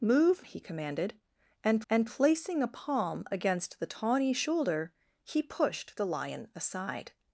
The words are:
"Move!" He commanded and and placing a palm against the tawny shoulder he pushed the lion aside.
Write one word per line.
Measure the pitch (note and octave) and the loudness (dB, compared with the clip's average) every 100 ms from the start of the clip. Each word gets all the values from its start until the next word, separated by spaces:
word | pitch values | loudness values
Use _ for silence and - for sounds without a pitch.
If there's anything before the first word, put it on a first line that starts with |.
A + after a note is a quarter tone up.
"Move!" | G#3+ C4+ E4 F4+ | 4 6 6 2
He | - - | -4 -14
commanded | - D#3+ D3 - F#3+ - _ _ _ _ | -10 -8 -4 -2 -4 -6 _ _ _ _
and | G#3+ A3 - | 2 2 4
and | A3+ | 2
placing | A3+ - C#4+ D#4+ - E4 | 2 2 4 4 0 -2
a | A#3+ | -2
palm | - - C4+ F3+ D#3+ F#3 | -4 -2 -2 -2 -4 -6
against | F#3+ G3 F3+ - - | -2 0 0 -4 -8
the | |
tawny | E3+ - A3 C4 C4+ | -8 -4 0 2 2
shoulder | B3+ - E4 A3 D#3 D#3+ _ _ _ | 0 0 0 0 -2 -4 _ _ _
he | - D4+ | -4 -4
pushed | D4+ - - - - - | -4 0 0 0 -12 -4
the | G3 | -2
lion | D3+ C#3 C3+ - | -2 -4 -8 -10
aside. | E3+ - F#3 F#3+ B2+ - _ _ | -10 -8 -6 -6 -8 -10 _ _